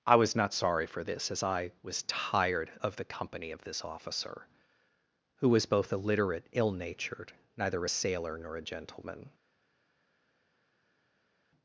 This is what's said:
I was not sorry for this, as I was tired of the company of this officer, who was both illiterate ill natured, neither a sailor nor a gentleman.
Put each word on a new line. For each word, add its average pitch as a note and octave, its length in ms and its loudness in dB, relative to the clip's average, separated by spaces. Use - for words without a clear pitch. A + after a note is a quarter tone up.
I A#2+ 100 10
was A2+ 200 6
not G#2 180 2
sorry E2 340 2
for E2+ 160 -8
this, - 260 -4
as - 140 -2
I F2+ 280 -2
was F#2 200 -6
tired F2+ 680 0
of G#2 140 0
the G2 100 -6
company - 460 -8
of D#2 120 -12
this - 200 -8
officer, - 640 -8
who C3+ 120 4
was A2+ 160 6
both G2+ 260 2
illiterate G2+ 600 0
ill A2+ 200 2
natured, F2 640 -8
neither F#2+ 280 -2
a F2 60 -2
sailor E2+ 500 -2
nor D#2+ 200 -8
a D#2+ 60 -8
gentleman. E2 680 -12